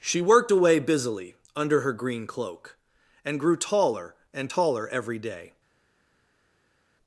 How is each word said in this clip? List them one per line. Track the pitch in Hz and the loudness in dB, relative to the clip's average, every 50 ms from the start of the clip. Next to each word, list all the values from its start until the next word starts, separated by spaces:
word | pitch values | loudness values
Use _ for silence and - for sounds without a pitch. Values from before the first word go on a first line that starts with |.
| - | -4
She | - - 170 | -2 -2 0
worked | 175 190 220 240 240 240 | 4 6 6 6 6 4
away | 202 185 175 170 165 160 | 2 4 6 6 4 4
busily | 131 160 160 147 123 123 107 98 90 90 - _ _ _ _ | 4 2 0 0 0 -4 -6 -6 -10 -14 -18 _ _ _ _
under | 147 151 147 151 139 | -6 -2 0 0 0
her | 123 139 | 0 -2
green | 120 107 120 127 120 117 110 | -4 -4 -6 -6 -6 -6 -8
cloak, | - - 127 117 95 85 - - - - _ _ _ _ _ _ _ _ _ _ | -10 -10 -8 -8 -10 -10 -14 -20 -20 -20 _ _ _ _ _ _ _ _ _ _
and | 143 151 | -6 -6
grew | 143 143 170 170 | -2 0 0 0
taller | 160 - - 208 208 185 139 113 95 87 85 - _ _ _ | 0 -2 0 2 2 2 2 0 -2 -10 -14 -18 _ _ _
and | - 139 135 | -10 -10 -8
taller | 135 - 180 180 160 127 110 107 - | -4 -2 0 0 2 0 -2 -4 -4
every | - 127 110 113 117 110 | -6 -6 -6 -6 -8 -8
day. | 107 113 98 85 87 - _ _ _ _ _ _ _ _ _ _ _ _ _ _ _ _ _ _ _ _ _ _ _ _ _ _ _ _ _ _ _ | -8 -10 -10 -12 -16 -20 _ _ _ _ _ _ _ _ _ _ _ _ _ _ _ _ _ _ _ _ _ _ _ _ _ _ _ _ _ _ _